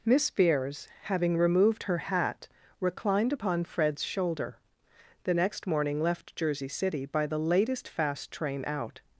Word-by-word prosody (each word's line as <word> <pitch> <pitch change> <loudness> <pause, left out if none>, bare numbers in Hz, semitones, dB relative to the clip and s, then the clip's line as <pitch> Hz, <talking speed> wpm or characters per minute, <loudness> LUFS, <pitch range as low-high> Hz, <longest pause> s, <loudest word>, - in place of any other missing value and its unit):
Miss 275 +6 +4
Beers, 145 -6 +2 0.2
having 175 -3 +1
removed 185 +6 +4
her 180 -3 0
hat, 180 0 -1 0.3
reclined 200 +6 +1
upon 185 -10 0
Fred's 150 -4 0
shoulder. 175 -5 -2 0.7
The 180 - +2
next 185 +5 0
morning 150 -3 0
left 170 +2 -2
Jersey 145 -4 -1
City 150 -3 -2
by 150 +2 0
the 155 +1 -2
latest 200 +11 +1
fast 145 -3 -2
train 140 -4 -4
out. 145 -6 -4
170 Hz, 145 wpm, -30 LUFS, 150-190 Hz, 0.7 s, Miss